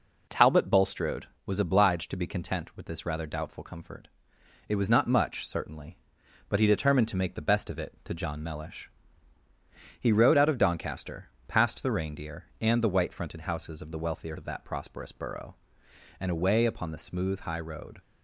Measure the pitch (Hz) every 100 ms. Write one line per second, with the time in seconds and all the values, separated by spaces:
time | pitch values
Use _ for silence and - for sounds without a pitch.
0 | _ _ _ - 127 156 - 98 98 -
1 | 80 65 - _ - 98 87 95 101 87
2 | - 92 87 92 - 90 78 - - 82
3 | 87 80 78 78 78 - 80 85 - 80
4 | - _ _ _ _ _ - 104 98 117
5 | - 127 73 - - 82 - 78 73 -
6 | _ _ _ - _ 101 107 101 139 139
7 | 110 92 92 - 80 104 - 78 76 _
8 | - 82 80 73 80 76 82 - - _
9 | _ _ _ _ _ _ _ - - -
10 | 117 104 123 147 147 127 95 85 - 69
11 | - - - _ - 113 117 - 131 104
12 | 78 76 76 76 - _ 113 117 107 92
13 | 90 - 85 80 80 82 - 76 78 80
14 | 82 78 82 80 - 76 - 71 - -
15 | 64 - 67 50 - - _ _ _ -
16 | - - 92 85 90 113 117 - 82 76
17 | - 90 95 98 - 82 82 76 - 87
18 | _ _